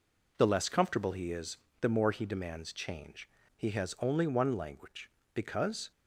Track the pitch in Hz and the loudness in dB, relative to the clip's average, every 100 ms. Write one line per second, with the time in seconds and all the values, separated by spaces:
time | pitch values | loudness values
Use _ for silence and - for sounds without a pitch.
0 | _ _ _ - 113 95 - - 185 117 | _ _ _ 4 4 6 2 2 2 2
1 | 101 95 87 85 80 - _ _ 123 113 | 0 -2 -4 -4 -6 -12 _ _ 0 4
2 | 107 - 107 98 87 82 80 - - 82 | 4 2 -4 -4 -4 -8 -10 -10 -8 -8
3 | 73 - - _ _ _ 113 101 92 - | -12 -16 -20 _ _ _ -2 0 -2 -2
4 | 123 151 165 123 135 110 76 69 - - | 0 2 2 4 2 2 -4 -10 -16 -16
5 | - _ _ - - 104 180 220 - _ | -18 _ _ -6 -2 -2 -2 -2 -10 _